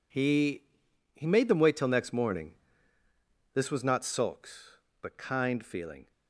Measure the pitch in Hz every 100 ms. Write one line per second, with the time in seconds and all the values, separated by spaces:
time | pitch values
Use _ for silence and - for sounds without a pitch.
0 | _ 135 139 147 147 135 _ _ _ _
1 | _ _ 156 208 240 175 156 147 131 123
2 | - 120 117 90 78 - _ _ _ _
3 | _ _ _ _ _ 135 131 143 131 127
4 | - - 107 73 - - - - _ _
5 | - - - 131 127 123 110 95 82 69
6 | - _